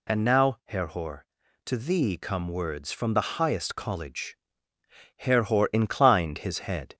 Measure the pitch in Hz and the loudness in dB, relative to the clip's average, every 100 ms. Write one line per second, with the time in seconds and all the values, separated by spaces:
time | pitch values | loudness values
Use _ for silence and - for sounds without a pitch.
0 | - 107 110 131 135 127 _ 101 82 87 | -2 0 4 4 4 0 _ -4 -4 -4
1 | 80 73 _ _ _ _ - 123 139 185 | -6 -10 _ _ _ _ -6 -4 0 2
2 | 120 87 - 98 87 87 85 73 71 - | 2 0 -4 -4 -2 -4 -4 -6 -8 -4
3 | 117 104 - - 160 95 - - - 87 | 0 0 -2 -2 -2 -2 -4 -8 -6 -6
4 | 76 - - - _ _ _ _ _ - | -6 -10 -12 -14 _ _ _ _ _ -20
5 | - _ 131 127 107 107 104 113 110 - | -20 _ 2 2 4 2 2 2 0 6
6 | 135 98 80 76 98 - - 87 65 | 6 6 2 -4 -6 -6 -6 -8 -6